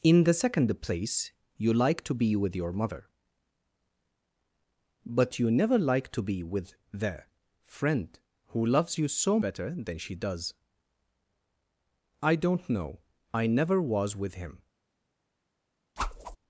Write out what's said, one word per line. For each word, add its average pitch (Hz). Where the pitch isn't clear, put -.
"In 170
the 170
second 147
place, -
you 113
like 127
to -
be 113
with 98
your 87
mother. 107
But 123
you 117
never 214
like 131
to -
be 95
with 90
the 98
Friend 139
who 113
loves 143
you 151
so 202
better 101
than 104
she -
does?" 87
"I 156
don't 175
know, 90
I 113
never 165
was 104
with 98
Him. 87